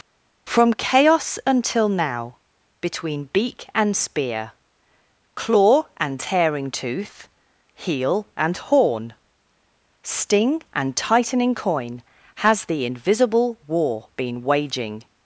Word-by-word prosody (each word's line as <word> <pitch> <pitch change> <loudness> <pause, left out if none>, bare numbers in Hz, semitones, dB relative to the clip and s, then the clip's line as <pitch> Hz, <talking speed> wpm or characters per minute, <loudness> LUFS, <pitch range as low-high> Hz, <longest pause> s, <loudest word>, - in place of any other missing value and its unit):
From 235 0 +6
Chaos 290 +7 +4
until 240 -4 +2
now, 130 - -3 0.4
between 160 -4 -5
beak 195 - -2
and 210 -2 +2
spear; 115 -11 -2 0.8
claw 225 +7 +5
and 140 -4 -2
tearing 150 -3 0
tooth; 125 - -7 0.5
heel 165 +5 -2
and 160 +4 -1
horn; 115 - +1 0.9
sting 245 +10 +1
and 135 -2 -3
tightening 245 +2 +2
coin, 125 - -4 0.3
has 210 -2 +3
the 150 -7 -3
invisible 225 - +1
war 155 -9 -2
been 120 -1 -5
waging. 130 -6 -2
165 Hz, 100 wpm, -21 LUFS, -, 0.9 s, From